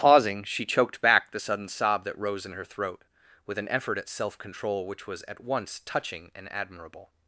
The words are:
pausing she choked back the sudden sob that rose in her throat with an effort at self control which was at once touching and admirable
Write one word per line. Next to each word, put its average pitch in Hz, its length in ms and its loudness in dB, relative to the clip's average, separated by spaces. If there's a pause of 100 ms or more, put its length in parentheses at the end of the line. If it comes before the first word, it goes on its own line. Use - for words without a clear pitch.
pausing 110 420 8
she 110 220 -6
choked - 340 2
back 117 300 6
the 107 100 -8
sudden 101 300 -2
sob 104 380 0
that 98 120 -6
rose 101 300 -4
in 92 60 -12
her 90 120 -8
throat 95 380 -6 (440)
with 104 120 -4
an 104 80 -6
effort 120 320 -2
at - 100 -8
self - 300 -4
control 101 480 -4
which 98 220 -10
was 90 180 -8
at - 160 -14
once 120 420 -4
touching 87 520 -6
and 95 160 -16
admirable 92 580 -10 (160)